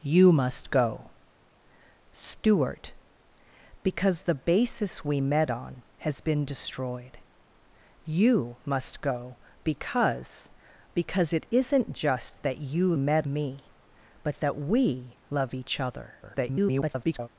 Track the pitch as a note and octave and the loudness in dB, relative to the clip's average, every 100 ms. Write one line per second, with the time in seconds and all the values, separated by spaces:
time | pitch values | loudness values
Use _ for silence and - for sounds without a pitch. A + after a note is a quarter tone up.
0 | C#3+ E3+ F#3 D#3 B2+ - - D3+ A#2 - | 4 8 8 8 2 -4 0 2 2 -2
1 | - - _ _ _ _ _ - - _ | -16 -20 _ _ _ _ _ -20 -20 _
2 | _ - - - G#3+ G3 C3 - - - | _ -14 -14 -2 2 4 2 -4 -14 -18
3 | _ _ _ _ - - - - - - | _ _ _ _ -20 -20 -20 -4 -4 0
4 | G3 F3 - C#3+ - F#3 A#3+ - G3+ - | 0 0 -2 -2 2 2 2 -2 -6 -4
5 | C#3+ C#3+ C3+ D3 D3+ A#2 B2+ B2+ - _ | -2 0 2 2 0 -4 -8 -16 -20 _
6 | - - - D3 C#3+ C#3 - - B2+ B2 | -6 -4 -2 0 -2 -6 -8 -6 -6 -6
7 | B2+ - - _ _ _ _ - - - | -12 -20 -20 _ _ _ _ -20 -20 -16
8 | - D#3 A#3 A3 A#2+ B2 - C#3 - - | -4 4 4 4 0 -8 -2 -2 -2 -4
9 | C#3+ B2 B2 B2 - - - D3+ - B3 | -4 -4 -8 -16 -20 -6 -6 -4 -4 0
10 | F#3 B2 B2 - - - - - - - | 2 0 -8 -16 -18 -20 -20 -20 -6 -4
11 | - F#3+ D#3+ D#3+ - A#3+ C4 C#4 - - | -2 0 2 0 2 0 2 0 0 -2
12 | D3+ B2+ - - C#3 C3 C#3 D#3 F#3 D#3+ | -2 -2 -6 -6 -4 -4 -4 0 2 2
13 | C#3 D#3 D3 D3 C#3+ C#3 - - _ - | 2 2 0 -4 -4 -8 -18 -20 _ -20
14 | - - D3+ - C#3+ C3+ C#3+ A#3 B3 B2+ | -20 -8 -6 -2 -2 -2 0 2 2 0
15 | B2 - _ C#3+ C3+ C3 - - B2+ B2 | -8 -20 _ -2 -2 -4 -6 -4 -4 -6
16 | A2+ - - - B2+ C3+ G3+ C3+ D3 C3 | -16 -18 -8 -6 -2 0 2 2 0 -2
17 | D#3+ D#3 A#2 | -2 -4 -8